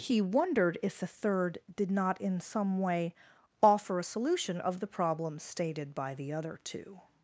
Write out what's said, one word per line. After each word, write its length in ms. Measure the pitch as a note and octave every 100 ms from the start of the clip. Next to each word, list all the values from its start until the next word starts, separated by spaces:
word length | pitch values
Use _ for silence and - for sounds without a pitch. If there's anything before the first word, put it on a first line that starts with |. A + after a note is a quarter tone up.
He 180 | - A3+
wondered 600 | F#3 A#3 F4+ A#3+ F3 E3
if 220 | F#3+ -
the 60 | F3+
third 520 | - G#3+ F#3+ F3+ E3 -
did 160 | F3+ F#3+
not 300 | G3 F#3 F#3+
in 180 | G3+ F#3
some 400 | - A3 G3 F#3+
way 340 | F#3 F3 E3+ - - - _ _
offer 380 | G#3+ G#3 - F3+
a 60 |
solution 580 | E3+ A3 C4 F4 - F3
of 220 | F3+ F3+
the 60 | E3+
problem 520 | - E3+ D#3+ E3 D3+
stated 560 | - - E3 D#3 C#3+
by 180 | C#3+ C3+
the 200 | C#3 C#3
other 260 | D#3 D#3+ -
two. 340 | - - - F2+ - _